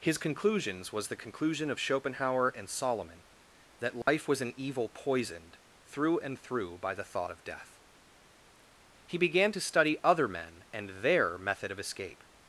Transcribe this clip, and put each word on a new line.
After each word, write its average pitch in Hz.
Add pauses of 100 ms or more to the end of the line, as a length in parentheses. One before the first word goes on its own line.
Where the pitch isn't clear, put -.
His 160
conclusions 147
was 107
the 117
conclusion 151
of 123
Schopenhauer 131
and 104
Solomon 87 (540)
that 120
life 143
was 139
an 120
evil 131
poisoned 90 (260)
through 160
and 135
through 90
by 95
the 95
thought 90
of 85
death. - (1200)
He 175
began 180
to 202
study 156
other 160
men 85
and 98
their 117
method 98
of 98
escape. - (240)